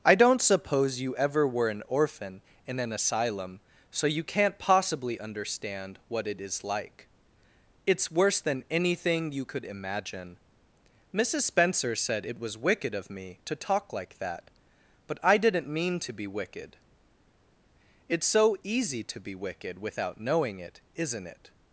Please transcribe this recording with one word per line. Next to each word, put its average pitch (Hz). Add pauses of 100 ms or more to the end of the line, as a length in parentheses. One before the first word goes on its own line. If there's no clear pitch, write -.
I 185
don't 247
suppose 139
you 127
ever 143
were 120
an 104
orphan 107 (240)
in 127
an 120
asylum, 104 (300)
so -
you 156
can't 202
possibly 147
understand 101
what 110
it 101
is 98
like. 101 (760)
It's -
worse 190
than 143
anything 170
you 139
could 123
imagine. 98 (760)
Missus 247
Spencer 170
said 107
it 120
was 107
wicked 123
of 98
me 95
to 151
talk -
like 95
that, 87 (560)
but -
I 190
didn't 180
mean 170
to -
be 104
wicked. 95 (1300)
It's 170
so 220
easy 196
to -
be 98
wicked 92
without 101
knowing 123
it, - (140)
isn't 120
it? - (200)